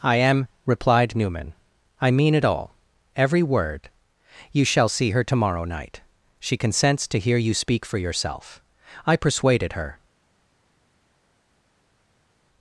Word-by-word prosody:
'I 125 -2 +3
am,' 130 +2 +3 0.2
replied 120 -2 +2
Newman. 85 -7 -4 0.5
'I 130 -1 +3
mean 150 +4 +4
it 150 -3 +2
all. - - -2 0.4
Every 140 +6 +3
word. 105 - -2 0.6
You 140 -2 +2
shall 115 - +3
see 120 0 0
her 125 0 +1
tomorrow 105 -10 -1
night. 85 -5 -10 0.4
She - - -3
consents 140 +6 +1
to 115 - -1
hear 120 +2 +1
you 115 -2 0
speak 115 +1 -1
for 110 - -5
yourself. 90 -3 -6 0.4
I 160 +1 +5
persuaded 130 - +1
her. - - -9
120 Hz, 130 wpm, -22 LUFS, 105-135 Hz, 0.6 s, I